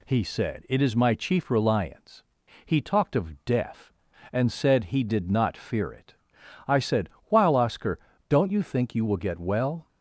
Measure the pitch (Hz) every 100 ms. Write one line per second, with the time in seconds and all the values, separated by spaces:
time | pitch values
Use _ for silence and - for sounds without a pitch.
0 | - 127 98 - 87 67 - 131 135 113
1 | 120 110 - 185 - 117 110 110 80 -
2 | - - _ _ _ - - 156 - 208
3 | - 123 80 73 - 123 62 - - _
4 | _ _ - 127 120 - 139 131 87 135
5 | 113 110 90 107 110 - - 113 78 53
6 | - _ _ _ - - - 139 - 123
7 | 87 _ _ 220 190 135 117 - 107 85
8 | _ _ _ 143 190 202 - 127 123 113
9 | 110 98 95 85 85 104 131 165 - _